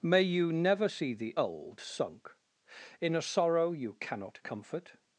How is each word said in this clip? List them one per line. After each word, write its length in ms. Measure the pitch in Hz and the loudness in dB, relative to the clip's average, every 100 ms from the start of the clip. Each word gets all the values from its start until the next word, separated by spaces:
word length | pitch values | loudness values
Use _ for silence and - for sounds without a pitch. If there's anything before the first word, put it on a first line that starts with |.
May 200 | 170 185 | 6 4
you 280 | 190 175 170 | 6 2 2
never 380 | 165 180 196 208 | 2 4 4 0
see 260 | - 139 | 0 -4
the 220 | 110 113 | -2 -4
old 460 | - 110 80 73 104 | 0 -2 -4 -12 -14
sunk 560 | - - 104 78 - - _ _ _ - - - | -14 -4 -4 -4 -18 -20 _ _ _ -20 -20 -4
in 140 | 170 | 0
a 60 | 160 | 0
sorrow 500 | - - 170 165 170 | 0 2 4 4 2
you 220 | 165 117 98 | 0 -6 -6
cannot 420 | - 113 98 - | -6 -6 -8 -12
comfort. 520 | - 107 98 160 - - _ | -10 -10 -6 -10 -10 -20 _